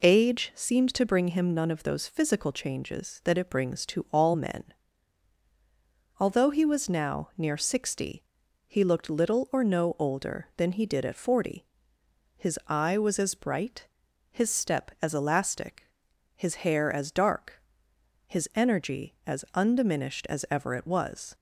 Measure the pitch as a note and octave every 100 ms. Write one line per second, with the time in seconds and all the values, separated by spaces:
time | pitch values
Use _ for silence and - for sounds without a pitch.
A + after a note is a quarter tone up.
0 | F3 G3+ A#3 A#3+ - - - B3 B3+ -
1 | A#3+ F#3 F3+ F3 F3+ E3 E3 D#3+ - D3
2 | - - D#4 G3+ D3+ - C#3+ C3 C3+ -
3 | - - - E3+ F3+ C3 B2+ - - -
4 | - D3+ D#3+ E3+ - - - _ _ _
5 | _ _ _ _ _ _ _ _ _ _
6 | _ _ G3 A#3+ C4+ C#4+ D#4 D4 - E3+
7 | D3 C#3+ D#3 - D#3 D3 - - - -
8 | - - _ _ _ _ _ G#3 F#3 E3+
9 | - D#3 E3+ A3+ C4+ C4 A3 F3+ E3+ -
10 | C#3+ C3+ - - - - F3 F#3+ A3 C#3
11 | B2 - - B3 - - _ _ _ _
12 | _ _ _ _ F3+ D#3 - D3+ D#3+ G3+
13 | G#3+ G3 G3 - - C3+ A3 - - _
14 | _ _ _ - A3+ - - D3+ - -
15 | D#3+ D#3 C#3+ E3+ G3 - - - _ _
16 | _ _ _ _ F3+ - F3+ D3+ D3+ C#3+
17 | D3 - G3+ - - - _ _ _ _
18 | _ _ _ F3+ - G#3+ B3 G3 - C3+
19 | - _ - C#3+ - F#3 G#3 B3 A3 D3+
20 | C3 - - D3+ - C#3+ C3 B2 - F3+
21 | - - - -